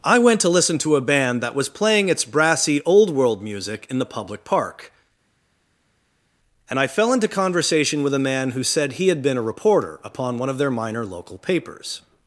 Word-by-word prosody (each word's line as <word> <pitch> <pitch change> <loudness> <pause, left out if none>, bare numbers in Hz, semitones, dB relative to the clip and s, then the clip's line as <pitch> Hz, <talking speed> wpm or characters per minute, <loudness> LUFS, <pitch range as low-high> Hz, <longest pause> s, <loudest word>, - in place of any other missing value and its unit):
I 235 - +5
went 240 -3 +5
to 180 - +3
listen 170 -2 +3
to 155 -1 +2
a 140 - +1
band 130 -3 +1
that 120 -1 -4
was 140 -1 -2
playing 210 +4 +2
its 160 - +1
brassy 155 -1 +2
old 200 +2 +6
world 125 -8 0
music 105 +1 -9
in 130 0 -5
the - - -2
public - - -12
park, - - -4 1.8
and 135 +1 -3
I 135 - +2
fell 220 +4 +1
into 225 -5 +1
conversation 165 -6 0
with 140 0 -1
a 140 - 0
man 130 -1 -1
who 130 0 -6
said 145 -5 0
he 185 +2 -3
had 170 -7 +1
been 140 -3 0
a 120 - -3
reporter 115 - 0
upon 125 -3 -7
one 130 - -3
of 135 0 -5
their 140 -1 0
minor 115 -1 -5
local 90 -1 -14
papers. 175 - -6
140 Hz, 200 wpm, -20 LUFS, 125-175 Hz, 1.8 s, old